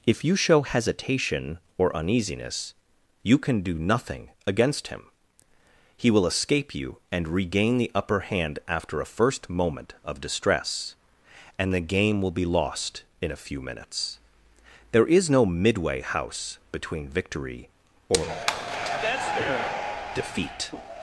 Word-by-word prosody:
If 115 -1 +4
you 170 +6 +4
show 165 -6 +6
hesitation 120 - -1 0.2
or 90 -2 +3
uneasiness, 85 - -2 0.5
you - - +7
can 135 -6 0
do 90 -3 -3
nothing 105 +10 -1 0.2
against 115 +8 +2
him. - - -11 1.0
He 120 - +4
will 105 -5 +6
escape 145 +7 +2
you 65 -3 -8
and 90 -2 -1
regain 100 +8 +2
the 115 - 0
upper 100 0 +1
hand 85 -6 -2
after - - -3
a - - -5
first 130 +2 +1
moment 90 -3 -3
of - - -8
distress; - - 0 0.6
and 95 0 0
the 90 - +2
game 100 +4 +2
will 95 -1 0
be 90 +1 -1
lost 85 0 -1 0.2
in - - -2
a - - -9
few 70 -1 -8
minutes. 65 -1 -5 0.7
There 115 0 +8
is 180 0 +6
no 130 -3 +7
midway 90 0 +2
house - - -4
between 75 -3 -7
victory 65 -2 -6 0.4
or... - - +3 1.9
defeat. - - -4
95 Hz, 130 wpm, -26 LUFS, 85-120 Hz, 1.9 s, There